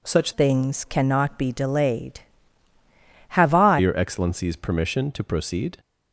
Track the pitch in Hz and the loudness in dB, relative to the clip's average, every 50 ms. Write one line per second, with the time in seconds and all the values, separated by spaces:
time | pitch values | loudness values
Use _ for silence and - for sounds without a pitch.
0 | _ - - 170 160 - - - 147 139 135 131 131 135 143 - - - - 151 | _ 0 0 0 0 0 0 2 2 2 2 2 0 -2 -4 -8 -10 -6 -2 0
1 | 135 135 135 135 139 139 - - 135 127 127 - 139 131 139 147 147 135 117 117 | 0 2 2 0 0 -2 -4 -4 -6 -4 -4 -4 -4 -2 0 0 0 0 -2 -4
2 | - 131 - - - _ _ _ _ _ _ _ _ _ _ _ _ _ _ _ | -8 -14 -16 -20 -20 _ _ _ _ _ _ _ _ _ _ _ _ _ _ _
3 | _ _ _ - - _ - 185 175 143 156 175 202 208 180 139 92 92 - - | _ _ _ -20 -20 _ 2 4 4 6 6 6 6 6 6 4 2 2 2 0
4 | 92 - - - 90 87 87 - 92 87 80 - - - 87 82 82 - - 131 | -2 -2 -2 -2 -2 -2 -2 -2 -4 -4 -4 -4 -4 -2 -2 -2 -2 -2 -2 -4
5 | 131 147 - - - - 87 80 - - 87 90 117 175 - _ _ _ _ _ | -4 -4 -6 -8 -6 -4 -4 -4 -4 -4 -6 -4 -4 -6 -8 _ _ _ _ _
6 | _ _ | _ _